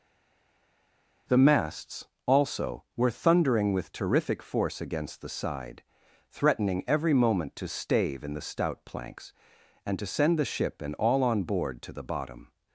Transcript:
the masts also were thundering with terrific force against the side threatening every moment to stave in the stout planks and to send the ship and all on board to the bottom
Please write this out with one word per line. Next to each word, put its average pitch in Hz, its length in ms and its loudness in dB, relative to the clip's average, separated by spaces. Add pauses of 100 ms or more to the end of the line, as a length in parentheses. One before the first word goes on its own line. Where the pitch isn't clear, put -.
(1300)
the 127 100 6
masts 127 680 4 (200)
also 127 600 0 (100)
were 123 140 2
thundering 123 640 4
with 92 180 -2
terrific 98 520 0
force 98 360 -2
against 78 420 -6
the 73 60 -10
side 67 540 -8 (480)
threatening 101 560 0
every 151 280 0
moment 110 420 2
to 92 120 -6
stave 82 560 -2
in 73 100 -6
the 73 140 -8
stout - 360 -4
planks - 480 -12 (520)
and 98 140 -2
to 104 80 -6
send 156 320 2
the 143 80 0
ship - 360 -4
and 73 180 -4
all 131 240 2
on 117 180 2
board 80 400 -2
to - 100 -12
the 67 120 -10
bottom 65 480 -8 (220)